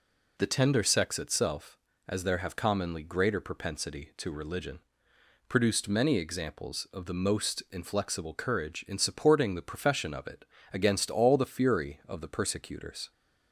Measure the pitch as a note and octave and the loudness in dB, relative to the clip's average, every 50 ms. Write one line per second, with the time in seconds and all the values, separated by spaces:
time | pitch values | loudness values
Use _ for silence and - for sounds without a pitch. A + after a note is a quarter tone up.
0 | _ _ _ _ _ _ _ - G2+ - - - C3 C#3 C#3 A#2 G2 - - - | _ _ _ _ _ _ _ -2 -2 0 4 4 4 4 4 4 4 4 4 4
1 | F#2 - - - F2+ - - - A#2 E2+ D2+ D2 - - - _ _ _ _ _ | 2 0 -2 -6 -4 -4 0 0 2 0 0 -4 -10 -16 -20 _ _ _ _ _
2 | _ - F2+ F#2 F2 F#2+ F2+ F2 F2+ E2 - - - A2 G2+ G2 F2+ E2+ E2 D#2+ | _ -6 -6 -2 0 0 0 0 -2 -6 -6 0 0 2 2 2 0 -2 -4 -8
3 | D#2 E2 F#2 F2+ F#2 A2 G#2 F2+ - - E2+ _ - E2+ D#2 - - E2 C#2+ C#2+ | -8 -4 0 2 2 2 2 -2 -4 -6 -10 _ -6 -6 -6 -4 -8 -8 -8 -10
4 | D2 - _ - - F#2 D2+ D2+ D2+ D2+ F#2 F#2 D2+ C#2+ C2+ D#2 _ _ _ _ | -12 -14 _ -8 -8 -8 -6 -6 -6 -6 -6 -6 -6 -8 -12 -12 _ _ _ _
5 | _ _ _ _ _ _ _ _ _ _ - B2+ A#2 A2+ G#2+ - - G2+ G2+ A2 | _ _ _ _ _ _ _ _ _ _ 2 4 4 4 2 2 0 0 2 2
6 | B2+ D#3 C#3+ F2+ D#2+ D#2+ F2 F#2 D#2+ D2 - - - C2 - - - _ - F#2+ | 4 4 2 2 0 -2 -4 -6 -6 -6 -6 -8 -10 -8 -6 -8 -8 _ -10 -10
7 | F2+ F2+ F2 F2+ F#2 G2 G#2 G#2 - - - - - _ - F2+ F2 - - G2+ | -8 -4 -4 0 2 2 2 2 0 -4 -4 -6 -10 _ -10 -10 -8 -2 -2 -2
8 | G2 - - - E2 D#2+ D2+ - - C3 A#2+ F#2+ D2+ D#2 E2 - - - G2 F#2+ | -2 -2 -6 -6 -6 -8 -8 -6 -4 -2 -2 -2 -4 -6 -10 -12 -10 -8 -2 -2
9 | - - - - - D3+ D#3 C#3+ C3 G2+ F2+ E2+ - - - - - D3 C#3 - | -2 -2 -2 4 6 6 6 8 4 0 -2 -4 -6 -10 -14 0 0 0 0 0
10 | - E2+ C#2+ C2 - - D2 _ - _ _ - - - - G2 F#2 G#2 G2+ F#2 | -4 -6 -6 -8 -8 -10 -14 _ -20 _ _ -20 -16 -10 -4 2 4 4 4 4
11 | - - D#2+ G#2+ A#2 B2+ C#3 C3+ B2+ - - - B2+ C3 A2+ F2 D2 C#2 D#2+ - | 0 -2 2 4 6 6 6 6 2 -2 0 2 2 4 4 2 0 -4 -8 -14
12 | - - - E2 D#2 D#2 - - G2+ - - - - - - - - - - - | -12 -12 -10 -10 -10 -8 -4 -2 -2 -2 -4 -6 -10 -10 -12 -10 -10 -12 -10 -12
13 | - - _ _ _ _ _ _ _ _ | -14 -14 _ _ _ _ _ _ _ _